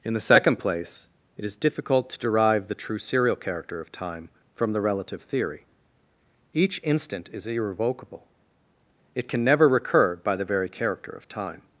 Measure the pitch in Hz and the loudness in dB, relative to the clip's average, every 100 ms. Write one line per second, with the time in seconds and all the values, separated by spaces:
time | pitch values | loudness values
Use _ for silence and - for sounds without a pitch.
0 | 113 113 - 117 - 123 101 85 85 - | -2 -4 6 6 8 0 -2 -4 -6 -16
1 | - _ _ - 104 - 151 - - 131 | -20 _ _ -10 -10 -2 -2 -2 0 0
2 | 127 - 120 110 110 107 95 104 - 107 | 0 -6 0 4 4 4 0 -8 -6 -8
3 | - 131 123 104 - 87 - 85 80 - | -2 0 2 0 -4 -6 -8 -10 -10 -10
4 | 90 82 85 _ _ - 110 107 101 98 | -8 -8 -14 _ _ -2 0 2 0 0
5 | 92 92 - 135 90 76 _ _ _ _ | -4 -12 -4 -2 -2 -6 _ _ _ _
6 | _ _ _ _ _ 156 190 - 156 151 | _ _ _ _ _ 0 0 0 0 -2
7 | - 92 - 110 101 117 104 92 117 127 | -2 -10 -8 -10 -6 -4 -4 -2 -2 -2
8 | 110 - _ _ _ _ _ _ _ _ | -12 -18 _ _ _ _ _ _ _ _
9 | _ - - 120 120 147 151 127 - 160 | _ -8 -4 0 4 6 6 4 2 2
10 | 98 87 107 95 95 98 92 - 113 92 | 2 0 -2 -2 0 0 -2 -2 -4 -4
11 | - - - 110 95 78 _ _ | -10 -16 -12 -8 -8 -10 _ _